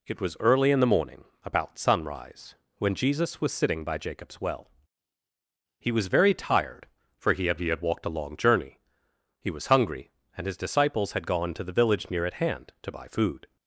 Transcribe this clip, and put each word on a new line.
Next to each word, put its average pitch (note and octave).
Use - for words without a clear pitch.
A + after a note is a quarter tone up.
It -
was F2+
early C3+
in C#3
the B2+
morning, D2+
about -
sunrise, D2+
when G2+
Jesus C#3+
was D3+
sitting E2+
by D#2
Jacob's -
well. E2+
He A#2+
was A2
very F3+
tired, D#2
for G#2
he F2+
had E2+
he E2+
had D#2+
walked E2+
a -
long D2+
journey; G2+
he G2
was D2+
hungry, F2+
and F#2
his F#2
disciples A2
had F#2
gone F2
to -
the F2+
village A2
near F2
at F2
hand A#2
to -
buy -
food. F#2+